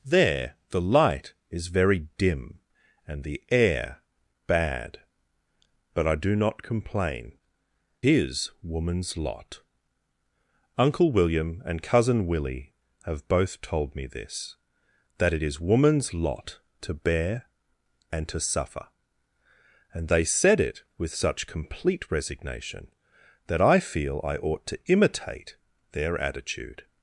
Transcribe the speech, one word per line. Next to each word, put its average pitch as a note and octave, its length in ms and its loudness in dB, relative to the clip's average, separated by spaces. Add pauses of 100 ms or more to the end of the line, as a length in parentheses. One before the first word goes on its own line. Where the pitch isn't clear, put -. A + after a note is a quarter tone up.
There F#2+ 520 2 (160)
the F#2 100 0
light G2 520 2 (180)
is E2+ 160 -6
very F#2 400 2 (100)
dim D#2+ 420 0 (480)
and D2 160 -8
the D2 260 -8
air G2 520 2 (460)
bad. D2+ 520 0 (920)
But D#2+ 140 2
I D#2+ 80 2
do F#2+ 200 0
not G#2 280 0
complain. E2 720 -4 (680)
Is G2 480 2 (100)
woman's E2+ 560 -4
lot. C#2 440 -8 (1160)
Uncle D3 340 4
William E2 540 2
and E2 160 -4
Cousin A#2+ 460 4
Willie C#2 460 -4 (300)
have D#2 240 -8
both F#2 340 2
told D2 340 -4
me C2+ 100 -8
this - 500 -12 (600)
that F2 160 2
it D#2 100 -2
is C#2+ 160 -4
woman's B2+ 540 4
lot D#2+ 460 -4 (200)
to - 140 -8
bear E2+ 560 -2 (600)
and D#2+ 200 -4
to E2 100 -6
suffer; - 480 -6 (1040)
and E2+ 140 -6
they E2+ 160 4
said F3+ 380 4
it - 220 -4 (140)
with E2 160 -6
such - 340 -2
complete - 640 -6
resignation C2 800 -8 (560)
that E2 140 0
I D3+ 180 6
feel D2 440 -4
I D2 140 -4
ought - 300 -4
to - 200 -10
imitate - 680 0 (380)
their D#2+ 240 -2
attitude. - 680 -8 (180)